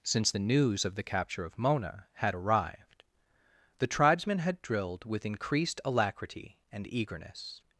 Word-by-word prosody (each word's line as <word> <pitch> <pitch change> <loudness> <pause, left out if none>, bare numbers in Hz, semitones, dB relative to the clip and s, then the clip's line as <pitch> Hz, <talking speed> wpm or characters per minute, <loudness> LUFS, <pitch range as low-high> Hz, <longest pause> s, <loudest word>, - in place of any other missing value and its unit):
Since 110 -3 +3
the 105 - +1
news 115 0 +3
of 100 -2 -4
the 105 - -5
capture 95 -1 -3
of 80 - -13
Mona 115 -6 0
had 105 -4 -1
arrived, 105 +5 -1 0.7
the - - +1
tribesmen 175 +7 +4
had 180 +2 -2
drilled 95 -5 -4
with 110 -1 -5
increased 145 +10 -1
alacrity 110 -7 -2
and 100 -1 -9
eagerness. 105 -9 -7
110 Hz, 145 wpm, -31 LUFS, 100-140 Hz, 0.7 s, tribesmen